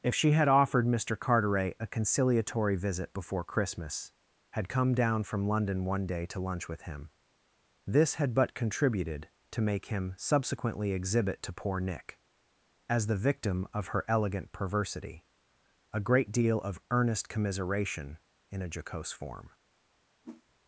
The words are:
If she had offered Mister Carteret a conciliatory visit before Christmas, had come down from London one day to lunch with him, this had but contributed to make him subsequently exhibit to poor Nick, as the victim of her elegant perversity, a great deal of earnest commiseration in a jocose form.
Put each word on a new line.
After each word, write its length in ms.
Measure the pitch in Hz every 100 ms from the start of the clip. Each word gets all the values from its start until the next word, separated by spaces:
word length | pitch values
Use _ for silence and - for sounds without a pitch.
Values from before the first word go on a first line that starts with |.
If 120 | 123
she 180 | - 156
had 160 | 156 143
offered 400 | 135 135 127 117
Mister 300 | 117 - 110
Carteret 580 | - 117 104 98 95 -
a 60 | 110
conciliatory 880 | 110 107 - 127 120 107 117 104 95
visit 360 | 98 90 87
before 300 | 98 - 92
Christmas, 720 | - - 98 - 78 - - _ _ _ _
had 200 | - -
come 240 | 127 127
down 300 | 120 117 110
from 240 | 107 104 101
London 400 | 107 101 95 92
one 180 | 98
day 220 | 95 87 85
to 120 | 98
lunch 300 | 92 90 -
with 140 | 80
him, 260 | - 73 73 _ _ _ _ _ _ _ -
this 280 | 120 160
had 200 | - 139
but 180 | 117 131
contributed 760 | - 113 - 139 107 82 73 71 _ _
to 120 | -
make 240 | 107 101 -
him 260 | 104 92 92
subsequently 760 | - 147 131 - 120 - 104
exhibit 480 | 95 92 113 95 -
to 100 | -
poor 280 | 87 101 92
Nick, 380 | 92 76 - - _ _ _ _ _ _ -
as 160 | 120 104
the 100 | 101
victim 500 | 117 143 104 92 92
of 160 | 107 92
her 160 | 95 -
elegant 460 | 113 104 95 -
perversity, 720 | - 95 104 98 - 78 78 _ _ _ _ _ _ _
a 80 | 110
great 300 | 98 127 113
deal 300 | 113 117 110
of 200 | 101 92 _
earnest 360 | 123 120 110 -
commiseration 920 | 113 101 95 92 101 101 - 71 78 _ _ _
in 100 | 98
a 80 | 90
jocose 420 | 82 - 82 78
form. 360 | - 69 50 - _ _ _ _ _ _ _ - - _ _